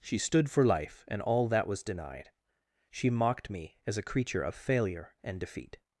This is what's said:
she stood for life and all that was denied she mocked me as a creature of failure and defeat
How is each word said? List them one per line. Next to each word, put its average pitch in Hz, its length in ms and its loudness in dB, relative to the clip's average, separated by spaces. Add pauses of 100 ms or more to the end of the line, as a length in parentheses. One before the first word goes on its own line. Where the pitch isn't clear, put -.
she - 140 -2
stood 151 320 2
for 139 160 4
life 82 420 2
and 101 140 -4
all 120 280 2
that 110 180 2
was 101 160 -4
denied 73 480 -8 (580)
she - 220 0
mocked 117 400 0
me 85 340 -10
as 107 140 -2
a 101 40 -6
creature - 380 0
of 71 140 -2
failure 98 580 0 (100)
and 92 160 -6
defeat - 380 -10 (240)